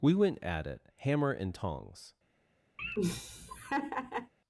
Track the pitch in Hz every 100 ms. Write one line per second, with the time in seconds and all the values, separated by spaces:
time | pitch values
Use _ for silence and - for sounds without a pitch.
0 | 139 190 131 - 87 80 73 64 _ _
1 | 135 147 139 - 95 87 92 67 50 50
2 | - _ _ _ _ _ _ - - 220
3 | 175 - - - - - - 277 311 -
4 | 254 285 247 _